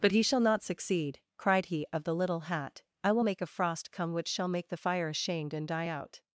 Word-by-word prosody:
'But 205 - +7
he 220 +3 +6
shall 255 +4 +5
not 220 -3 +5
succeed,' 170 -6 -2 0.2
cried 190 -2 +4
he 160 -4 -2
of 160 -2 -2
the 165 0 0
little 175 -1 0
hat, 155 -4 -5 0.2
'I 200 - +5
will 235 +2 +4
make 205 -6 +1
a - - -1
frost 170 -1 -2
come 170 -3 -3
which 170 0 -2
shall 185 -2 0
make 175 -1 -2
the 175 - -5
fire 175 -1 0
ashamed 155 -1 -2
and 155 0 -4
die 165 +1 -2
out! 160 -4 -7
175 Hz, 245 wpm, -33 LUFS, 160-190 Hz, 0.2 s, But